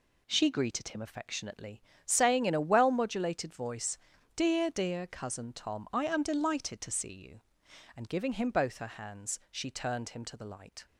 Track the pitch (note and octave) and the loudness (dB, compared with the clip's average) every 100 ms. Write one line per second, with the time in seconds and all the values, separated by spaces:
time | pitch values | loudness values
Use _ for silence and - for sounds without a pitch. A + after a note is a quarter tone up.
0 | _ _ _ - D#4 B3 B2 - - A2 | _ _ _ 4 4 4 0 -2 -8 -10
1 | A2 - - - G#2+ - G#2+ G#2 _ - | -10 -10 -8 -8 -8 -10 -14 -14 _ -16
2 | - - B3 B3+ A3 D#3 D#3 G#3+ C4 B3 | 0 6 6 6 4 2 6 8 8 6
3 | A3+ G3+ F3 E3+ E3 - A#2+ A#2 - - | 0 0 -2 -2 -8 -6 -6 -4 -6 -6
4 | - _ _ - E4 E4 E4 - F#3 F3 | -14 _ _ 2 4 4 2 0 0 -2
5 | F3+ - B2+ - A#2 - - G#2+ G#2 A#3 | -6 -6 -6 -4 -8 -8 -6 -6 -4 -2
6 | D4+ D#4+ D4+ D4 D#4 D4+ - G#3 - - | 0 0 2 2 2 0 -4 -10 -6 -6
7 | - F#2+ C2 A2 _ _ _ - - - | -6 -12 -16 -20 _ _ _ -20 -20 -14
8 | A2+ E3+ C4 G3+ B3 F3+ C3 - A2+ - | -4 -2 -2 0 2 4 2 -2 -12 -10
9 | G#2 G2+ G2+ - _ - C3 - B2+ A#2+ | -12 -10 -8 -8 _ -8 -8 -4 -4 -2
10 | A2+ A#2 A#2 C3 A2 G2 G2 - - | -4 -10 -10 -10 -12 -12 -16 -18 -18